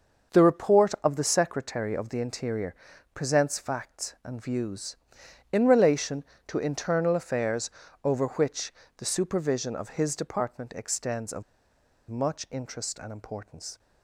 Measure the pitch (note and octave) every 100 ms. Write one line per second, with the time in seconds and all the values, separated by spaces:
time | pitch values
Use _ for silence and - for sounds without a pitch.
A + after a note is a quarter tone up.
0 | _ _ _ F3 E3+ E3 - G3+ G#3 -
1 | - C#3+ C#3+ - E3+ C#3 - A#2+ G#2+ G2
2 | A2+ B2 A#2+ - B2 A2 F#2+ - - -
3 | _ - C3 D3 C#3+ - - B2+ - -
4 | - - A#2+ B2 B2 B2 A2+ G2 - -
5 | _ - - - _ G3+ B3 B3 F3 D3
6 | - C#3 - _ - C#3+ D3+ C#3+ - E3
7 | E3+ F3 - B2 A2+ A#2 - - - _
8 | C#3+ C3 C3+ - D3 - - _ - _
9 | - - F#3 F#3+ D3+ C3 B2+ A2+ G2+ -
10 | D#3 - C#3+ - A#2+ - A#2+ - - -
11 | B2 A#2 A2 - - _ _ _ _ _
12 | - A#2 C#3 - - C3+ B2 - - -
13 | A2 G#2+ - G#2 - - - - _ _